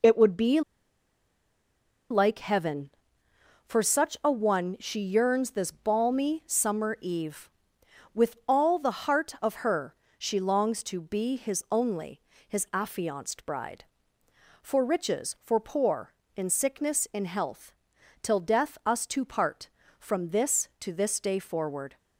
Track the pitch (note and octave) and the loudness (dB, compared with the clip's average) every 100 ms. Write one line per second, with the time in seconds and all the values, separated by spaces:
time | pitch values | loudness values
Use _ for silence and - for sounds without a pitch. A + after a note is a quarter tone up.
0 | A3+ A3+ G#3+ F3 A#3 D4 D4+ _ _ _ | 6 8 4 4 2 2 0 _ _ _
1 | _ _ _ _ _ _ _ _ _ _ | _ _ _ _ _ _ _ _ _ _
2 | _ G#3+ G3+ A3 - G3+ D#3+ C#3+ C#3+ _ | _ 4 4 2 0 0 0 -4 -8 _
3 | _ _ _ _ _ _ _ A3+ G#3 - | _ _ _ _ _ _ _ 0 2 2
4 | D#4+ - D4 B3+ G#3+ F#3+ F3+ F#3+ - G#3+ | 0 0 0 2 2 2 0 -6 -8 -6
5 | G3 G3+ B3 B3+ B3+ - F3 - - G#3+ | 0 2 4 2 -2 -2 -4 -4 0 2
6 | A#3 C4 C#4+ D#4+ - - G#3+ G#3+ G#3+ - | 2 0 -2 -4 -4 -2 0 -2 -2 -4
7 | F3+ E3+ D#3 D3+ - _ _ _ _ - | -4 -4 -6 -10 -20 _ _ _ _ -20
8 | - G#3+ A#3 - - C4+ D#4 F4 C4+ F#3+ | -12 0 0 0 2 4 4 2 0 -2
9 | - C#4+ D#4+ - A3 - A#3+ E3+ C3+ _ | 0 0 0 -4 -6 -2 0 0 -4 _
10 | _ _ - G3+ F#3 G3 G#3+ A3 - F#3 | _ _ -4 -2 0 2 0 -2 -6 -8
11 | E3 G#3 A#3 C4 - F#3 - A3 B3 F3 | -4 -2 -2 -4 -4 -6 -2 0 0 -2
12 | D#3 - _ _ _ G#3 - F#3 G#3 - | -8 -16 _ _ _ -6 -4 -4 -4 -4
13 | E3 C#3+ - - - C#3 A#2 - - _ | -6 -6 -10 -12 -8 -8 -8 -12 -20 _
14 | _ _ _ _ _ _ - C4+ B3 F4 | _ _ _ _ _ _ -2 0 2 0
15 | - F3 - - - A3+ - D4 A#3+ C#3 | 0 -4 -4 -12 0 0 0 0 2 2
16 | G#2 _ _ - F#3 - C4+ - D4 D4 | -6 _ _ -6 -2 0 -2 -2 -2 -2
17 | - G#3 F#3 F#3+ D3+ - - _ _ _ | -4 -4 -4 -4 -4 -6 -20 _ _ _
18 | _ _ - G#3 E3+ A3 D4 - - A#3 | _ _ 0 0 4 2 2 -2 -2 -2
19 | - - - - E3 - - _ _ _ | -2 -4 -4 0 -2 -2 -20 _ _ _
20 | - F#3+ F3 G3+ C#4 - - _ - E3+ | -4 -4 0 0 2 0 -2 _ -10 -2
21 | G#3 - G3+ F#3+ - E3 D#3 C#3 C3+ _ | -2 -2 -2 -4 -4 -4 -4 -6 -10 _
22 | _ | _